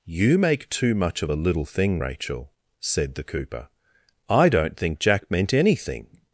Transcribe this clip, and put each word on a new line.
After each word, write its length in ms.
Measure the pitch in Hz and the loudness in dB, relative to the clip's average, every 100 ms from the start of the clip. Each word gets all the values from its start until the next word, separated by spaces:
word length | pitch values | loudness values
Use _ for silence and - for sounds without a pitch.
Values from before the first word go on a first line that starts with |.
"You 320 | - 82 107 180 | -8 0 2 4
make 320 | 180 147 - | 2 0 -4
too 260 | - 123 | -2 0
much 260 | 107 87 - | 2 0 -2
of 100 | 80 | -2
a 60 | |
little 300 | 76 85 80 | 0 0 0
thing, 360 | 71 - 98 87 | -2 -2 0 0
Rachel," 540 | 65 67 - 62 - _ _ _ | -4 -6 -8 -8 -10 _ _ _
said 360 | - - 71 | -6 -4 -4
the 80 | 65 | -6
cooper. 460 | - 73 65 60 - _ _ _ _ _ - | -8 -8 -8 -12 -14 _ _ _ _ _ 0
"I 200 | 113 175 | 4 6
don't 280 | 98 78 - | 4 0 -2
think 220 | 87 78 | -4 0
Jack 300 | 104 101 - | 2 2 0
meant 220 | 87 95 | 0 2
anything." 680 | 127 196 170 - 60 57 - _ | 2 2 0 -4 -10 -14 -20 _